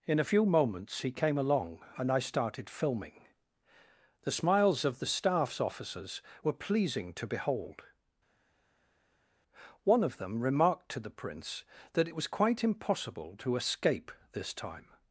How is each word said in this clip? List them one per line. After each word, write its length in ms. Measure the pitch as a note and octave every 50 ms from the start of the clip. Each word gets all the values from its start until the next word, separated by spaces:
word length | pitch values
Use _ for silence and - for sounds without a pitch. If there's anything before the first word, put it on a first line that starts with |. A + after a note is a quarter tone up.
| _
In 140 | - D#3 D3+
a 40 |
few 240 | D3 - G#3 G#3 A3
moments 560 | G3+ E3+ D#3+ C#3+ A#2 G2 F2+ G2 - - -
he 100 | - C3
came 260 | C3 - D#3+ D#3 C#3+
along, 480 | C#3+ C3+ C3+ C#3+ C3 F2 E2 E2 - - - -
and 140 | - C3 B2+
I 100 | C3 C3+
started 480 | - - - D3 A#2+ A2 - - G2+ -
filming. 580 | - - D#3+ D3 B2 G#2+ F2 - - - - - _ _ _ _ _ _ _ _ _ - - _ _ _ _ _ _ _
The 80 | _ C#3+
smiles 540 | B2 - - E3+ F#3+ G3+ G3+ G3+ D#3+ - -
of 140 | C#3+ B2 -
the 60 | C3
staffs 520 | - - - - F#3+ F3+ E3+ C#3+ - - -
officers 640 | B2+ F#2+ - - F#2+ - - F#2 F#2+ F#2 - - _ - - -
were 100 | - D#3
pleasing 640 | C#3 _ - - G3+ A3+ G3+ D3+ A#2+ B2 F2+ F2 F2
to 120 | - A#2+
behold. 580 | G#2 A#2+ - - C#3+ C3+ A2 E2+ C#2 - - - - _ _ _ _ _ _ _ _ _ _ _ _ _ _ _ _ _ _ _ _ _ _ _ _ _ _ _ _ _ _ _ _ _ - - - - _ _
One 200 | G3 A3+ B3 G3
of 140 | C3 -
them 220 | - G2 F#2 G#2+ A2+
remarked 500 | A#2+ C3 C#3 C#3+ E3 F3+ F3 - _ _
to 100 | - A#2+
the 100 | A2 G#2+
Prince 540 | - - - G2+ D#2+ G#2+ A2+ - - - - _ - - - - -
that 140 | E3+ E3
it 80 | E3 D#3+
was 120 | D#3+ D3+
quite 360 | - - - G3+ A3+ A#3+ - -
impossible 720 | A3+ G#3 - - - F#3+ - - - - E2 D#2 E2 G2
to 180 | - - C3 B2
escape 560 | B2 - - - - - E3+ C3+ - - - - _ _ _
this 200 | - - - -
time. 400 | - - - F#2 E2 E2 - _ - _ _ _